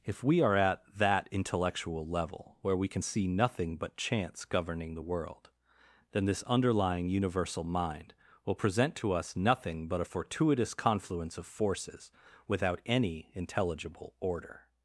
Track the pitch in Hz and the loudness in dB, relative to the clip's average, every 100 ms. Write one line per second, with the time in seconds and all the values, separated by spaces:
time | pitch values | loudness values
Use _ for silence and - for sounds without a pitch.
0 | - 101 127 170 127 98 95 90 _ 101 | -6 -2 2 4 6 6 4 2 _ 2
1 | 101 98 - 98 92 87 90 - 85 80 | 4 4 2 -2 0 0 0 -2 -6 -6
2 | 78 87 82 - - - 98 92 98 95 | -2 -2 -2 -6 -14 -6 0 0 0 -2
3 | - 110 92 92 120 - 82 80 85 - | -2 0 0 2 2 0 -4 -4 -8 -6
4 | - 113 90 - - 95 85 82 80 80 | -2 -2 -2 -8 -2 -2 -2 -6 -6 -8
5 | 80 87 82 - - _ _ _ - _ | -4 -4 -4 -12 -20 _ _ _ -20 _
6 | _ 104 98 92 - 123 127 110 92 90 | _ 0 0 0 2 2 4 4 2 0
7 | 87 98 98 90 85 - 82 87 85 78 | 0 2 2 0 -2 -4 -2 -2 -2 -6
8 | - - _ - - 95 107 95 139 - | -14 -20 _ -10 -4 0 2 2 2 0
9 | 110 87 - 90 101 127 87 80 80 90 | 0 0 -2 0 2 2 -2 -6 -4 -4
10 | 85 90 - - 156 131 107 - 117 107 | -2 -4 -6 2 4 4 2 0 0 0
11 | - 87 82 - - - 104 87 - - | -2 -6 -6 -10 -14 -2 -2 0 -6 -14
12 | - _ - - - 98 95 87 - 123 | -20 _ -20 -20 -4 0 0 0 0 0
13 | 104 80 - - 85 - 90 78 82 80 | 0 -4 -10 -8 -4 0 0 -2 -8 -12
14 | - _ 95 85 - - _ _ | -16 _ -4 -4 -8 -18 _ _